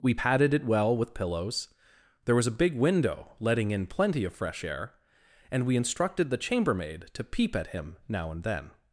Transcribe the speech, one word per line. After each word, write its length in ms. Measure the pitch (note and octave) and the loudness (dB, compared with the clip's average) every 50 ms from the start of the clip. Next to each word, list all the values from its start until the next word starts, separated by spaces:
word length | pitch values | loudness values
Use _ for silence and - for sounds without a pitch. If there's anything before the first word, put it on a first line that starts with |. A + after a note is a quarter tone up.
We 140 | - B2+ | 4 2
padded 420 | A2+ - - B2 C3 C3+ C#3+ C#3+ C#3+ | 2 2 2 2 4 4 4 4 4
it 100 | D3 C#3+ | 0 2
well 320 | A#2 A2 G#2+ G#2 A2 A#2+ | 2 2 4 4 4 2
with 180 | A#2 A#2+ - - | 2 0 -4 -2
pillows, 540 | - G2+ F2 F2 E2+ F2+ G#2+ - - - _ _ _ _ _ _ _ _ _ _ _ _ | -6 -4 -2 -2 -2 -4 -4 -6 -8 -10 _ _ _ _ _ _ _ _ _ _ _ _
there 100 | - A#2+ | 2 4
was 120 | A#2+ A2+ | 4 4
a 100 | A#2+ A2 | 2 2
big 180 | - E3+ F3+ D3+ | 2 0 2 2
window 600 | A#2 B2+ E3 F#3+ F3+ C#3 F#2+ D2 A#1 - - - - | 2 2 4 4 4 2 2 -2 -4 -10 -18 -12 -2
letting 320 | A2 A2+ A#2 A#2 G#2+ G#2 | 0 2 2 2 2 0
in 160 | G#2 G2+ F#2+ | 0 -2 -2
plenty 360 | - - - - G#3+ D#3+ C#3 | -4 0 0 0 0 2 0
of 120 | G2 F2 - | -2 -4 -4
fresh 280 | - - E2 - - | -4 -6 -6 -6 -6
air, 320 | - E2 C#2+ C2+ G2+ - _ _ _ _ _ _ _ _ _ _ _ - | -8 -6 -6 -8 -10 -12 _ _ _ _ _ _ _ _ _ _ _ -4
and 140 | - C3 B2+ | -4 -2 0
we 120 | B2+ B2+ | 2 2
instructed 520 | A#2+ A#2+ - - - F3 F3+ - - F3 C#3 | 2 2 0 -2 -2 -4 -2 0 -2 0 0
the 80 | B2+ | -2
chambermaid 680 | A#2 - - A#3+ B3 G#3+ D#3 A2 F#2 E2 D2+ D#2+ F2 - - _ | -4 -2 -2 0 2 2 2 0 0 -4 -6 -10 -12 -16 -14 _
to 100 | - B2 | -12 -10
peep 320 | - - - A#3 A3+ - | -6 -2 0 0 0 0
at 120 | F#2+ E2 - | -4 -4 -4
him 280 | - F2+ D2+ D#2+ F2 - - | -8 -8 -8 -10 -14 -18 -8
now 240 | - A2 F#2 E2 D#2+ | -6 -6 -4 -4 -6
and 120 | D#2+ E2 | -8 -6
then. 280 | E2+ A2+ G#2 D2 C#2 - - _ _ _ | -4 -4 -6 -6 -8 -12 -20 _ _ _